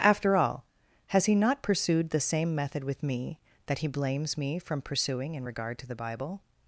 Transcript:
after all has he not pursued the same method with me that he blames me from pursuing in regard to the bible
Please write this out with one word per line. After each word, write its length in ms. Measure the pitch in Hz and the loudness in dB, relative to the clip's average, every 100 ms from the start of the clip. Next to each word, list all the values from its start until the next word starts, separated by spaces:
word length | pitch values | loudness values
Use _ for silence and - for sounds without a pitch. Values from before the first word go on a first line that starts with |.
after 340 | 208 202 202 | 6 4 4
all 300 | 196 123 127 _ _ _ _ _ | 4 2 0 _ _ _ _ _
has 200 | 196 214 | 2 4
he 80 | |
not 260 | 208 214 277 | 4 4 2
pursued 480 | - 170 - 165 165 | 0 0 2 2 2
the 100 | 156 | 0
same 360 | - 156 165 | 0 0 0
method 280 | 156 143 151 | 0 -2 -4
with 200 | 135 139 | -4 -4
me 340 | 143 123 131 156 _ _ - | -2 -2 -4 -10 _ _ -4
that 120 | 139 | -2
he 80 | 156 | -2
blames 480 | 139 135 139 156 | -2 0 -2 -2
me 220 | - 139 170 | -2 -2 -4
from 240 | - 147 | -4 -6
pursuing 540 | - 131 - 127 139 | -2 -4 -2 -2 -4
in 100 | 156 | -6
regard 340 | 123 117 113 120 | -8 -6 -6 -6
to 60 | |
the 100 | 123 | -8
bible 460 | 117 117 113 143 190 _ _ | -6 -6 -6 -6 -8 _ _